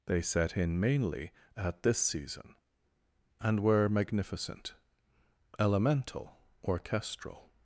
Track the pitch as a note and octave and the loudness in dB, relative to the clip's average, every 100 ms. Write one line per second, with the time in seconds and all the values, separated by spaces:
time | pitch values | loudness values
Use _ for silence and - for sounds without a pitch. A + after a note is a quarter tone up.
0 | - F2+ - E2+ E2 - E2+ E2+ A2 C#3+ | 0 0 2 0 0 0 0 2 2 2
1 | G#2 C2 E2 _ _ - F#2 F2 - A#2 | 0 -4 -10 _ _ -6 -6 0 2 2
2 | - D#2 C2+ - - - _ _ _ _ | 0 -2 -8 -12 -16 -20 _ _ _ _
3 | _ _ _ _ A2+ G#2+ G#2+ G#2+ G#2 G#2 | _ _ _ _ 0 2 4 4 4 2
4 | G#2 G#2+ - F#2 - - - - _ _ | 0 -2 -4 -6 -8 -10 -14 -16 _ _
5 | _ _ _ _ _ - G#2+ G2+ A#2 C#3+ | _ _ _ _ _ 0 2 4 4 2
6 | B2 - - - _ _ - F2 - G#2+ | -2 -10 -12 -18 _ _ -4 -4 -2 -4
7 | - - - - - _ | -4 -10 -12 -16 -20 _